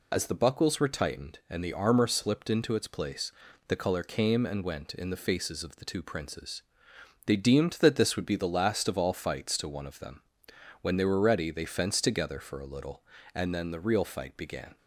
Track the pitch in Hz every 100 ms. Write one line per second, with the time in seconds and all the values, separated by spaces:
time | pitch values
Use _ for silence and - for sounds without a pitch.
0 | _ - - 85 120 - 156 - 139 -
1 | 82 65 71 - _ 85 87 80 104 123
2 | 120 - - 107 - 110 113 107 - -
3 | 73 69 - - - - - - 98 90
4 | - - 110 120 117 101 90 78 78 -
5 | 90 92 - 90 - 80 82 - - 95
6 | - 82 71 - - - _ _ - -
7 | - _ - 104 120 135 165 - 156 135
8 | 113 - - 98 92 87 98 107 - 95
9 | 90 90 87 69 - - 78 71 69 -
10 | - 71 _ _ - - - - 95 92
11 | 95 95 107 104 82 80 82 - 92 -
12 | - 110 76 71 - 69 69 69 69 -
13 | _ - - - 90 87 85 82 101 107
14 | 87 - 67 - 80 65 - -